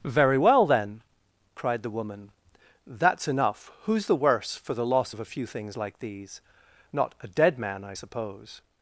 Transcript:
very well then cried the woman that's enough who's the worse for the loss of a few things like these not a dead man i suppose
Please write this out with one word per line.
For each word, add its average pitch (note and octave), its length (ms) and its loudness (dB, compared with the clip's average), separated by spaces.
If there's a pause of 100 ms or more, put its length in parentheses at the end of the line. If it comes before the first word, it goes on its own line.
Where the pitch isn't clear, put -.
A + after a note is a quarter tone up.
very C3+ 360 4
well A3+ 260 6
then A2 360 2 (520)
cried A#2+ 300 -4
the A#2 80 -6
woman G#2 400 -10 (560)
that's C#3+ 400 0
enough C3+ 440 -2 (120)
who's G#3+ 240 -2
the - 80 4
worse B2+ 400 2
for - 180 -10
the A#2 120 -2
loss B2+ 280 0
of G#2+ 80 -12
a A2 60 -8
few B2 200 -8
things G#2 320 -10
like G#2 220 -8
these G2+ 420 -12 (520)
not C#3 300 -2
a - 60 -16
dead D3+ 300 2
man G2 240 -6
i G2+ 120 -14
suppose A2 720 -12 (180)